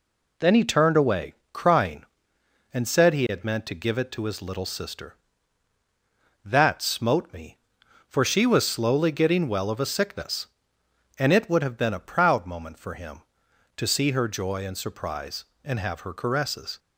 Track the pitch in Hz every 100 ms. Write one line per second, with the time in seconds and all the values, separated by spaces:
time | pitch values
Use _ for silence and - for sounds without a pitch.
0 | _ _ _ _ 165 226 226 151 160 156
1 | 135 92 71 _ _ - 175 160 92 73
2 | _ _ _ _ _ _ _ 127 120 -
3 | 170 151 120 95 113 110 - 82 113 113
4 | 127 - 107 101 92 92 92 - 82 -
5 | 71 _ _ _ _ _ _ _ _ _
6 | _ _ _ _ 101 127 151 - - -
7 | 113 156 - 90 113 _ _ _ _ _
8 | _ 143 123 190 247 180 - - 113 139
9 | 165 143 160 180 151 101 98 110 135 -
10 | 202 - - - - _ _ _ _ _
11 | _ - 135 196 - 170 143 117 117 95
12 | - - 175 127 87 85 80 80 - 85
13 | 82 - _ _ _ _ _ - 117 -
14 | 143 131 117 104 95 95 98 92 107 -
15 | 87 76 71 - - _ 151 117 95 85
16 | 92 87 120 135 147 - - - _